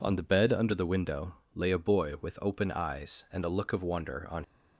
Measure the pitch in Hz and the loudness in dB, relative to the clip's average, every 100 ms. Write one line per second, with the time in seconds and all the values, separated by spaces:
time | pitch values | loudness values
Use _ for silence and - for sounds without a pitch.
0 | 104 92 82 95 117 107 110 95 87 92 | 2 0 4 6 6 4 2 2 2 0
1 | 85 71 92 - _ - 90 90 82 101 | 0 -4 -6 -12 _ -2 0 2 4 4
2 | 76 71 - - 101 98 98 - 80 69 | 2 -4 -8 -4 -4 -2 -2 0 -4 -4
3 | 73 - - - 85 92 - 101 90 87 | -6 -8 -6 -4 -2 -2 -2 -2 -2 -2
4 | 76 69 - 85 76 _ _ | -4 -8 -6 -8 -8 _ _